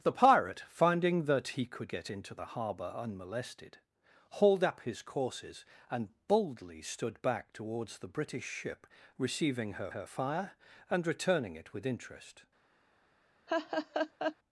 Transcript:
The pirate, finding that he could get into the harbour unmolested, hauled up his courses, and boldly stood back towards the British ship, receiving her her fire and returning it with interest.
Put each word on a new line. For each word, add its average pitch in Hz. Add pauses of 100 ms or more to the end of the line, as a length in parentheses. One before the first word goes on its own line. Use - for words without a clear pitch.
The 175
pirate, 180
finding 175
that 139
he 127
could -
get -
into 98
the 87
harbour 98
unmolested, 110 (540)
hauled 196
up 160
his 113
courses, - (260)
and 120 (180)
boldly 117
stood -
back 120
towards 113
the -
British 135
ship, - (320)
receiving 123
her 92
her 92
fire 147 (360)
and 180
returning 147
it -
with 104
interest. - (2000)